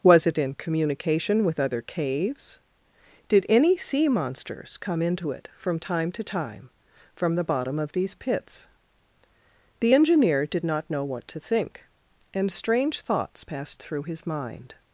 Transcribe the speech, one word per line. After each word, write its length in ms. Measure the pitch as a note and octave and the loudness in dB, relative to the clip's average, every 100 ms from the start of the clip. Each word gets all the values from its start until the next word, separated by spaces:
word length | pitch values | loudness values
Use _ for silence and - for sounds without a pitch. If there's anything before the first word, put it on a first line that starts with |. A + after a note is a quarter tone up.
Was 220 | F#3 E3+ | 8 8
it 120 | E3 D#3 | 6 0
in 180 | C3+ | -4
communication 880 | C#3 - D#3+ D3+ C#3 E3 D#3+ - G#3+ | -4 -4 0 0 -2 0 -2 0 2
with 140 | G3 D#3+ | 2 0
other 220 | C#3 A#2+ | -2 -2
caves? 760 | - - C#3 C#3 G3 C#4+ - - _ _ _ _ _ _ _ | -6 -6 -2 -2 -4 -4 -10 -12 _ _ _ _ _ _ _
Did 180 | G#3 - | 4 6
any 300 | A3+ D#4+ F#4 | 4 6 2
sea 320 | - C4+ D#4 | 0 2 2
monsters 680 | A3+ C#3 B2+ - - - - | 2 0 -4 -10 -10 -12 -10
come 240 | - E3 | -4 0
into 300 | E3+ F3+ E3+ | 0 0 -4
it 160 | B2+ - _ | -6 -10 _
from 220 | F#3+ E3 | -4 -4
time 320 | - E3+ E3 | -2 -2 -2
to 100 | F3+ | -4
time 460 | G#3 G3 B2+ G#2+ C3 _ _ _ _ | -6 -4 -6 -10 -20 _ _ _ _
from 200 | - E3+ | -4 0
the 80 | E3+ | 0
bottom 340 | E3 C#3 B2+ D3+ | 0 -2 -2 -4
of 140 | D3+ | -4
these 240 | F3+ F#3+ | -4 -4
pits? 520 | - B3+ G3 - - - _ _ _ _ _ _ _ _ _ _ _ | -6 -4 -4 -4 -18 -18 _ _ _ _ _ _ _ _ _ _ _
The 160 | A#3 | 4
engineer 540 | C4+ D#4 E4 G#3 C#3 D3+ | 6 6 6 4 2 0
did 180 | F3 | -2
not 260 | E3 D#3 - | -2 -4 -4
know 140 | D3 | -6
what 240 | C#3 B2 - | -4 -6 -8
to 100 | D#3+ | -14
think, 460 | - A3+ - - _ _ _ _ _ | -2 -2 -2 -10 _ _ _ _ _
and 180 | G3 G3 | -2 -2
strange 500 | - - A#3 C#4+ - | -2 -2 0 0 -4
thoughts 420 | - F#3 - - | -2 -2 -2 -10
passed 380 | - C#3+ C#3+ - | -10 -8 -8 -12
through 240 | - D3 | -8 -8
his 240 | C#3+ D#3+ - | -6 -8 -6
mind. 480 | D#3 B2 A2 B2 - _ | -6 -6 -10 -16 -20 _